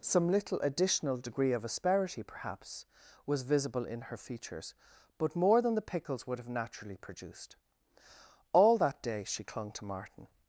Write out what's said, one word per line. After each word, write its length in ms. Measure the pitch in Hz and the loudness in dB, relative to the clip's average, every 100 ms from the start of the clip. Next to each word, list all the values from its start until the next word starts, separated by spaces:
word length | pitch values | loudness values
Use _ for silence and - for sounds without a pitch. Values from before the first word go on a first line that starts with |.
Some 280 | - 185 170 | 2 2 4
little 280 | 196 202 190 | 2 0 0
additional 560 | 147 139 185 - 147 127 | 0 2 2 2 0 -2
degree 340 | 123 120 135 | -4 2 2
of 120 | 120 | 2
asperity, 600 | 113 - 180 196 190 - | -2 -2 2 2 2 -4
perhaps, 640 | - - 110 92 - - - _ - - - | -10 -8 -8 -10 -12 -16 -16 _ -20 -14 -2
was 160 | 147 | -2
visible 420 | 127 147 139 127 | 2 2 2 -2
in 160 | 117 117 | -2 -6
her 160 | 117 113 | -8 -12
features, 560 | - 120 - 82 - - _ - _ _ | -8 -10 -8 -10 -10 -16 _ -20 _ _
but 160 | 156 | -2
more 260 | 175 180 233 | 4 6 6
than 140 | 240 | 4
the 80 | 220 | 0
pickles 440 | - 175 - 131 - | -2 -6 -4 -6 -4
would 120 | 123 | -6
have 100 | 120 | -4
naturally 480 | 123 113 - 104 92 | -6 -6 -10 -12 -12
produced. 600 | - 92 87 - - - _ _ _ _ - - - _ _ | -12 -12 -14 -14 -18 -20 _ _ _ _ -20 -20 -20 _ _
All 240 | - 214 233 | 6 8 6
that 240 | 151 - | 2 0
day 220 | 120 107 | -4 -4
she 200 | 98 - | -4 -8
clung 280 | 101 - 104 | -6 -6 -8
to 120 | - | -8
Martin. 440 | 101 95 98 - - _ | -8 -8 -8 -16 -20 _